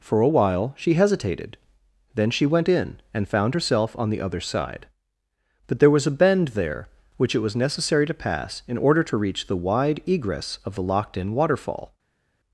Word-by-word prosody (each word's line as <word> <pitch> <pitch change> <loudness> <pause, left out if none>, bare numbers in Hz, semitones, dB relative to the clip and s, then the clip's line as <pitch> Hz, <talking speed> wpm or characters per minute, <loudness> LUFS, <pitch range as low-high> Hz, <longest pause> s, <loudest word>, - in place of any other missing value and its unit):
For 110 - 0
a 140 +7 +4
while 100 +2 +2
she 170 -2 +1
hesitated, 185 - 0 0.6
then 110 +1 +1
she 145 - +2
went 165 +3 +2
in 180 -5 0
and 105 -3 -3
found 110 +5 +1
herself 110 -10 0
on 115 -3 -1
the 110 - -3
other 90 -3 -5
side. - - -5 0.8
But - - -4
there 145 - +9
was 150 0 +3
a 140 -3 -1
bend 185 -2 +5
there, 100 -10 -5 0.3
which - - 0
it - - +1
was 110 -2 -3
necessary 150 +4 +1
to 165 - -4
pass - - -6
in 120 -1 -5
order 150 +6 +5
to 145 -7 -3
reach 100 -3 -3
the 90 -3 -3
wide 130 +11 0
egress 185 -4 -3
of 95 - -8
the 95 - -5
locked 100 +3 -2
in 95 +3 -4
waterfall. 155 +5 -2
120 Hz, 190 wpm, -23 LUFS, 100-155 Hz, 0.8 s, there